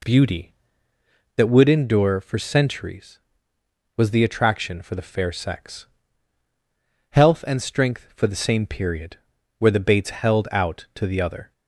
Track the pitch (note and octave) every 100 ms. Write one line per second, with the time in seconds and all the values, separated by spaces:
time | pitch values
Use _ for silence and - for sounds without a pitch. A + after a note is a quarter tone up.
0 | - B2+ B2+ E2+ - _ _ _ _ _
1 | _ _ _ - A2+ B2 C#3 D#3 B2 G#2+
2 | G2 F#2+ - A2 - C#3+ G#2 - F#2 F#2+
3 | - _ _ _ _ _ _ _ _ -
4 | A2+ A2+ A2+ - A2+ G#2+ - F2+ - F#2
5 | - - F2+ - - E2+ - - - _
6 | _ _ _ _ _ _ _ _ _ _
7 | _ C#3+ D3+ D#3+ - C3+ - - B2+ A#2
8 | _ _ A2 G2+ - A2+ G#2+ - F#2 E2
9 | E2 - _ _ _ _ A2 G2+ F#2+ G2+
10 | - - A2+ A2 G#2 G2+ F2+ - - -
11 | G2 F#2 F2 - - _